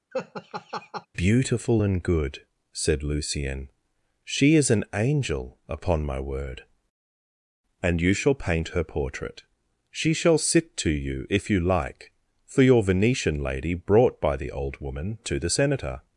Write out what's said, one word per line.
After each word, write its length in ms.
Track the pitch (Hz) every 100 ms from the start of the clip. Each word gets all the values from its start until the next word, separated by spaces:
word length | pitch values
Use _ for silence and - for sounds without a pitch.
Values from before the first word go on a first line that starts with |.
| _ 262 254 208 - 156 - 214 - 185 _ -
"Beautiful 680 | 90 120 135 117 - 113
and 220 | 101 92
good," 400 | - 82 69 - _ _ _
said 320 | - - 73
Lucien; 680 | 73 73 - 73 67 67 67 _ _ _ _ _
"she 320 | - - 139 160
is 160 | 135
an 120 | 107 -
angel, 680 | 101 120 151 120 69 64 _ -
upon 360 | 73 - 80
my 140 | 73 67
word. 460 | 67 67 67 67 - _ _ _ _ _ _ _ _ _ _ _
And 200 | 90 85
you 140 | 87
shall 200 | 101 143
paint 360 | 135 - 82 78
her 120 | 87
portrait; 640 | 80 - 67 - - - _ _ _ _ _
she 240 | - 160
shall 240 | 160 175 151
sit 360 | - 170 160 -
to 140 | 87
you 360 | 76 67 67 -
if 220 | 98 -
you 80 | 98
like 540 | 87 90 65 - - _ _ _ _
for 160 | -
your 200 | 131 120
Venetian 600 | 98 92 110 131 90 76
lady 320 | 67 67 76
brought 460 | 87 - 104 123 -
by 160 | 78 69
the 140 | 65
old 280 | - 69 -
woman 400 | 71 67 87 113
to 140 | - -
the 120 | 87
senator." 500 | - 143 139 69 65 _